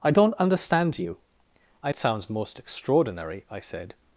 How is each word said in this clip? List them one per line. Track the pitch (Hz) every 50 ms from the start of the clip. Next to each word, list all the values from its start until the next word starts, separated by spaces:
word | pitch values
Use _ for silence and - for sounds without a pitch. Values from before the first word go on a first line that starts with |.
| -
I | 151
don't | 147 202 208 214 220
understand | - 185 185 185 175 - - 175 165 175 170 -
you!" | - 90 85 85 - _ _ _ _ _ _ _ _ _ _ _ _ -
"I | 143
it | 143
sounds | - - 123 110 107 98 -
most | 110 107 107 - - -
extraordinary," | - - - - - - 135 160 160 117 90 85 82 80 92 98 - _
I | 104 98
said. | - - - 82 87 - - _ _ _ _